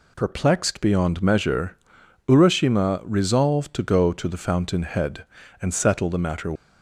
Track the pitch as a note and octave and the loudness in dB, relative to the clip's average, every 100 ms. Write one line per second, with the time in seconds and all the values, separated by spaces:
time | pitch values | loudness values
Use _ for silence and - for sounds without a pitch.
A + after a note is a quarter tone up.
0 | _ - G#2 - C#3+ F3 - - G#2+ G2 | _ -6 -6 0 0 0 -2 -2 0 2
1 | F2+ E2 F#2+ G#2 E2+ C2 F2+ - _ - | 2 0 0 2 0 -2 -4 -12 _ -20
2 | - _ - C3+ F3+ - C#3+ G#2+ F#2+ F#2+ | -20 _ 4 6 6 4 0 2 0 -2
3 | - G#2 F#2+ B2 C#3+ D3 C#3+ - F#2+ F#2 | -2 -2 0 2 2 -2 -4 -8 0 2
4 | F2 F2 F2+ F2+ - F2+ F2+ F2+ E2 - | 2 0 -6 -6 -2 -2 -2 -4 -2 -4
5 | D2 C#2+ - - - _ F#2 - A2 G2 | -4 -6 -20 -20 -20 _ -6 0 0 0
6 | F2+ F2 E2+ D#2+ E2+ D#2 _ _ | -2 -2 -4 -4 -8 -8 _ _